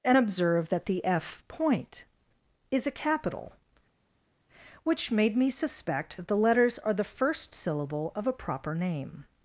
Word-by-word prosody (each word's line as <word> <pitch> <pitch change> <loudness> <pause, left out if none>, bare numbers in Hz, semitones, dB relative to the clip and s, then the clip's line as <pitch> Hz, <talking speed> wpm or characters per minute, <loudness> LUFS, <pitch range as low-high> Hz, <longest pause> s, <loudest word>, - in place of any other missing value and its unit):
And 255 +1 +7
observe 175 -9 +4
that 180 -2 -1
the 190 -3 -2
'F' 180 -3 -1
point 320 -1 -1 0.6
is 265 -2 +1
a 285 - 0
capital, 310 +3 -3 1.3
which 325 -6 +1
made 220 +1 +3
me 260 +1 +4
suspect 250 - -3
that 180 -2 -12
the 205 - +2
letters 230 +3 +5
are 215 0 0
the 210 +1 0
first 270 +9 -1
syllable 150 -1 -3
of 210 - -5
a 260 - +3
proper 150 - -6
name." 165 -3 -5
210 Hz, 150 wpm, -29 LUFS, 170-255 Hz, 1.3 s, And